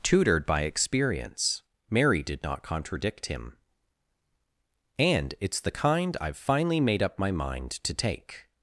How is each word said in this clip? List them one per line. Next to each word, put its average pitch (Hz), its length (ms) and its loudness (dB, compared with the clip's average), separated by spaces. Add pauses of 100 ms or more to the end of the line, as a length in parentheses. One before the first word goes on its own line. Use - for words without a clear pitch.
Tutored 104 420 4
by 76 160 2
experience, 82 1000 -2 (260)
Mary 113 340 4
did 71 200 -6
not 71 200 -4
contradict - 640 -4
him. 60 300 -8 (1400)
"And 135 400 2
it's - 200 -4
the - 120 -2
kind 165 500 0
I've - 180 -6
finally 160 440 2
made 107 200 4
up 95 180 0
my 98 120 2
mind 67 400 -4
to - 220 -6
take." - 560 -6 (140)